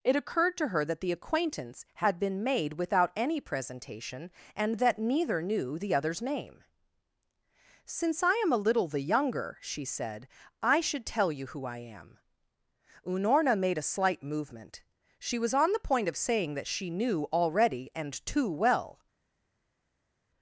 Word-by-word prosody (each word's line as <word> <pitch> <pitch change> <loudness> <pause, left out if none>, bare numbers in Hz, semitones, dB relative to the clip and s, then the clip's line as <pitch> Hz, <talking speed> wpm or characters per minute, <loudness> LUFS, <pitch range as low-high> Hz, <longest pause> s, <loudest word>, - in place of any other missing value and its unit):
It 260 - +4
occurred 340 +5 +2
to 305 -5 0
her 155 -7 +1
that 165 0 -4
the 185 -1 0
acquaintance 235 - -3
had 200 -5 +1
been 195 0 -1
made 245 - 0
without 180 +2 +2
any 280 +9 0
presentation, 130 - -8 0.2
and 215 +1 -1
that 245 -3 +4
neither 240 - +1
knew 170 -8 -2
the 200 +2 -2
other's 160 +8 0
name. 280 +3 -5 1.2
"Since 325 -1 -2
I 360 +1 +7
am 435 -7 +2
a 230 -5 +2
little 225 -3 +3
the 145 -2 -3
younger," 230 - 0
she 145 - -6
said, 115 -1 -6 0.3
"I 265 +6 +6
should 290 -7 -1
tell 200 -7 +1
you 135 -2 -8
who 135 +1 -9
I 120 -1 -7
am." 110 -7 -16 0.9
Unorna 220 - +4
made 185 -3 +1
a 150 - -1
slight 190 -6 +1
movement. 140 -6 -8 0.4
She 240 - -2
was 235 +2 0
on 310 +8 +5
the 445 - -2
point 250 -8 +2
of 165 - -1
saying 200 -11 0
that 140 - -6
she 185 -4 -3
knew 185 -4 0
already 170 - +2
and 150 -4 -7
too 285 -7 +1
well. 220 +10 +1
190 Hz, 160 wpm, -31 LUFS, 150-250 Hz, 1.2 s, I